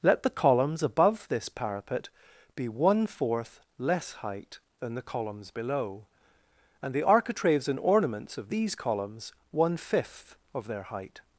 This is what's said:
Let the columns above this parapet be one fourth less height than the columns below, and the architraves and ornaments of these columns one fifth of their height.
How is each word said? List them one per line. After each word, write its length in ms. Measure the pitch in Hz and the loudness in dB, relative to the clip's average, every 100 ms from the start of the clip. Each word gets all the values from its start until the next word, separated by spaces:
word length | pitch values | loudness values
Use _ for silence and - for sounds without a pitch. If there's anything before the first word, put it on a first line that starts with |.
Let 200 | 165 - | 4 4
the 80 | 262 | 0
columns 500 | - 147 123 143 160 | 2 4 6 2 0
above 460 | 147 - 185 220 - | 0 4 4 2 -4
this 180 | 120 - | -4 -4
parapet 600 | - 113 101 - 123 - _ - - _ | -6 -6 -6 -6 -8 -8 _ -20 -20 _
be 120 | - 123 | -8 -8
one 380 | 110 170 214 | 2 4 4
fourth 560 | 220 - 123 117 117 - _ - | 0 -2 -2 0 -4 -16 _ -6
less 360 | 131 175 - | -2 -2 -4
height 460 | - 107 101 - - _ _ | -10 -8 -8 -12 -20 _ _
than 160 | 123 | -8
the 60 | 120 | -8
columns 480 | - 127 107 104 98 | -8 -6 -6 -8 -12
below, 560 | - 117 143 110 98 - _ _ _ _ _ _ _ | -8 -4 -4 -4 -8 -18 _ _ _ _ _ _ _
and 120 | 135 | -4
the 100 | 131 | 0
architraves 680 | - 220 - - 180 151 127 | 6 4 4 0 4 4 2
and 120 | 131 | 0
ornaments 580 | 160 208 156 107 117 - | 4 4 2 -4 -8 -12
of 120 | 104 | -6
these 260 | 214 220 - | -2 -2 -4
columns 560 | 127 104 101 110 - _ _ | -2 -2 -4 -10 -16 _ _
one 260 | 151 165 170 | 0 0 0
fifth 600 | - 196 - - - - _ | 0 0 0 -12 -20 -20 _
of 140 | 135 107 | -8 -6
their 160 | 104 | -8
height. 380 | 95 104 95 - _ | -6 -8 -8 -16 _